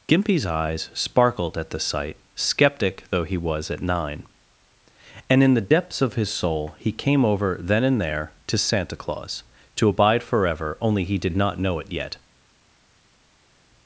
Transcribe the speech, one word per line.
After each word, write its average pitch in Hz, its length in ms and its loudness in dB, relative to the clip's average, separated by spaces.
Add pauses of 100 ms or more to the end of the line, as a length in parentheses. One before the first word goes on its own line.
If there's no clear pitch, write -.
Gimpy's 170 380 2
eyes 80 480 -2
sparkled 113 640 0
at 80 120 -6
the - 100 -8
sight, 73 380 -6 (180)
skeptic - 760 0
though 87 120 0
he 85 140 -4
was 80 340 -4
at 80 120 -6
nine; 82 420 -4 (1040)
and 135 140 6
in 135 100 6
the 110 160 0
depths - 340 0
of - 140 0
his 107 140 0
soul 78 500 -4
he 107 140 -2
came 139 320 2
over, 98 360 0
then 101 220 2
and 131 180 2
there, 78 320 -4 (140)
to 113 100 -2
Santa - 380 -2
Claus, - 480 -10 (320)
to 107 140 4
abide 107 360 4
forever 82 600 0
only 104 220 2
he 98 120 0
did 87 180 -2
not 95 240 0
know 92 200 0
it - 120 -10
yet. - 280 -8 (1700)